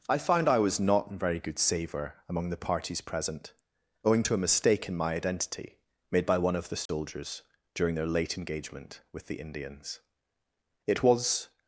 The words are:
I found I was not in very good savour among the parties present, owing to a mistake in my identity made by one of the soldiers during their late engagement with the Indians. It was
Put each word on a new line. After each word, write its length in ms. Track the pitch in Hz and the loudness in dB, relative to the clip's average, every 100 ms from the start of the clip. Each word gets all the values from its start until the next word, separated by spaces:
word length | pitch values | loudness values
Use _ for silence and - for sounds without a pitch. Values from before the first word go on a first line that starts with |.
| - | 0
I 80 | 143 | 0
found 320 | - 170 156 | 4 4 6
I 100 | 120 | 6
was 200 | 104 95 | 4 4
not 300 | 98 101 - | 4 4 2
in 80 | 98 | -2
very 220 | 90 85 | 0 0
good 200 | - 78 | -4 0
savour 560 | - 87 82 73 71 - - | 2 2 -2 -4 -6 -10 -6
among 220 | 85 87 | -4 -2
the 80 | 85 | -4
parties 440 | - 82 - 87 | -2 -2 -2 -8
present, 520 | - 82 80 78 - _ _ _ _ _ | -6 -4 -4 -6 -12 _ _ _ _ _
owing 200 | 107 113 | 2 2
to 100 | 110 | 2
a 100 | 107 | 0
mistake 440 | 90 - 120 104 - | 2 2 4 2 0
in 80 | |
my 200 | 87 82 | -4 -2
identity 640 | 82 92 92 - - - _ _ _ _ | -2 -4 -4 -6 -8 -12 _ _ _ _
made 140 | 90 | 0
by 120 | 87 90 | 2 2
one 180 | 90 | 2
of 140 | 90 - | 0 -4
the 80 | 87 | -8
soldiers 680 | - 78 76 73 71 - _ _ _ | -4 -6 -6 -10 -10 -12 _ _ _
during 200 | - 87 | -2 0
their 120 | 80 80 | 0 0
late 300 | 85 85 - | 0 -2 -6
engagement 640 | 85 78 76 71 - - _ | -6 -8 -8 -14 -16 -20 _
with 160 | 76 - | -14 -10
the 120 | - | -10
Indians. 600 | 80 73 69 71 - - _ _ _ _ _ _ _ _ - | -8 -10 -10 -12 -14 -16 _ _ _ _ _ _ _ _ -2
It 160 | 98 | 4
was 460 | 127 120 120 - - _ | 6 4 2 -2 -6 _